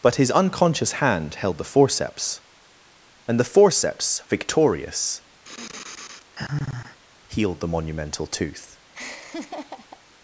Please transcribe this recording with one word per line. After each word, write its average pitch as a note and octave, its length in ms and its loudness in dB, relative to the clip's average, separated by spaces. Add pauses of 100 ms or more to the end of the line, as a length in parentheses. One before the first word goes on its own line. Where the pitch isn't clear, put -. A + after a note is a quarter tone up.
But B2 140 6
his B2+ 160 4
unconscious F3+ 640 2
hand E2+ 420 0
held F2+ 240 -4
the - 80 -6
forceps; - 760 2 (880)
and A#2 120 2
the A#2+ 40 4
forceps, - 840 4
victorious, - 920 0 (2000)
healed F#2 340 -2
the F2 60 -2
monumental D#2 600 -4
tooth. - 520 -8 (1500)